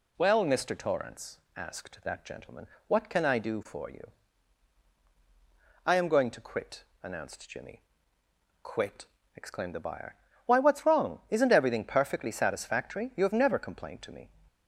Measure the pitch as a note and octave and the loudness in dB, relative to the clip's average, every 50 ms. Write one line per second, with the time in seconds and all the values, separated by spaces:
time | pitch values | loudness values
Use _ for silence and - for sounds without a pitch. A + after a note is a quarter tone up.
0 | _ _ _ - E3 G3 G#3+ A3+ F#3+ D3 C3+ B2 - - G2+ - - G#2+ F#2 D#2+ | _ _ _ 2 4 4 6 4 4 2 2 0 0 -6 -8 -4 -2 -2 -2 -2
1 | - - - - - - - _ _ _ _ - F2 E2+ - - - - - - | -4 -10 -12 -14 -16 -16 -16 _ _ _ _ -12 -10 -10 -10 -14 -16 -16 -20 -10
2 | _ - F#2 - _ - - - - - A#1+ D2 - - - _ _ _ - A3 | _ -6 -6 -6 _ -12 -12 -12 -12 -16 -16 -16 -16 -18 -20 _ _ _ 0 0
3 | A3 - - F3+ E3 C#3+ C3 A#2 G#2 A#2 A2 G#2+ G2 - - D2 C2+ - - - | 0 0 0 2 2 2 2 2 0 -2 -4 -4 -6 -8 -10 -10 -10 -10 -12 -16
4 | G1+ - _ _ _ _ _ _ _ _ _ _ _ _ _ _ _ _ _ _ | -18 -18 _ _ _ _ _ _ _ _ _ _ _ _ _ _ _ _ _ _
5 | _ _ _ _ _ _ _ _ _ _ _ _ _ _ _ _ _ E3 F3+ F#3 | _ _ _ _ _ _ _ _ _ _ _ _ _ _ _ _ _ 4 4 4
6 | F3+ E3+ D#3 C#3+ C3 A#2 - A#2 - - - - - - - - - _ _ _ | 4 4 4 4 4 4 -2 -8 -16 -6 -6 -6 -6 -6 -18 -20 -20 _ _ _
7 | - F#2+ F2+ E2 D2 C2 - - - - - B1+ C2 - - - _ _ _ _ | -12 -10 -8 -8 -10 -12 -14 -18 -18 -14 -14 -14 -14 -14 -18 -20 _ _ _ _
8 | _ _ _ _ _ _ _ _ _ _ _ _ _ - - - G#2 G2+ - - | _ _ _ _ _ _ _ _ _ _ _ _ _ -6 -2 -2 -2 -2 -2 -16
9 | - _ _ _ _ _ _ - - - - - F#2 F2+ E2+ E2 - E2 D#2 - | -20 _ _ _ _ _ _ -16 -16 -12 -8 -6 -6 -6 -6 -6 -6 -8 -8 -8
10 | - - - _ _ _ _ _ _ - A#3+ C4 C4+ D4 C#4+ - - D#4 D#4+ C#4+ | -12 -14 -16 _ _ _ _ _ _ 2 2 6 6 4 4 4 2 4 4 4
11 | D#3+ F#2+ - - _ _ - A3 C4+ B3+ A3 D#3+ C3+ B2+ A#2 A2 G2+ - - C3+ | 2 -2 -6 -10 _ _ 0 2 4 6 6 6 6 4 0 -2 -4 2 2 2
12 | - - - - - A#2 - - A#2 G2+ G2 - - - A2+ B2 - - - G3 | 2 2 -2 -6 -4 -8 -2 0 0 0 0 -2 -6 -4 -4 -4 -4 -4 -8 -8
13 | A3+ C4 - - F#3+ F#3+ G#3 A3+ C4+ C#4 E3+ A2+ - - E2+ - - D2+ E2+ - | -8 -6 0 0 0 2 4 2 2 2 2 0 -4 -6 -12 -10 -12 -12 -12 -14
14 | - - C#2+ C2+ B1 - _ - _ _ _ _ _ | -16 -16 -16 -16 -18 -20 _ -20 _ _ _ _ _